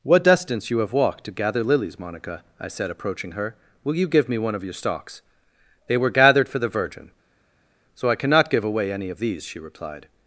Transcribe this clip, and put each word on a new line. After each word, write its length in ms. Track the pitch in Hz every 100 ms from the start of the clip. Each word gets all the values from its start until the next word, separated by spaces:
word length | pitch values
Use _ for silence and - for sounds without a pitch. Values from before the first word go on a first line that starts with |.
"What 200 | 127 180
distance 480 | 180 180 - 113 -
you 80 | 117
have 140 | 104
walked 320 | 127 117 -
to 60 | -
gather 320 | 92 107 117
lilies, 360 | 113 143 95 -
Monica!" 440 | 87 85 - 85 _ _
I 100 | 92
said, 200 | - 95
approaching 440 | 85 101 92 92
her. 220 | 90 104 - _ _
"Will 120 | 139
you 120 | 160 180
give 200 | 156 120
me 120 | 117
one 160 | 110
of 80 | 104
your 100 | 92
stalks?" 480 | 87 113 80 - - _ _ _ _ _ _ -
"They 100 | 123
were 120 | 127
gathered 400 | 131 135 139 143
for 80 | 131
the 100 | 117
Virgin, 440 | 110 87 - - _ _ _ _ _ _ _ _
so 140 | - 123
I 60 |
cannot 340 | 117 139 156 156
give 160 | 120
away 260 | 107 107 98
any 200 | 98 95
of 100 | 85
these," 240 | 117 85
she 160 | - 85
replied. 480 | 78 - 78 73 - _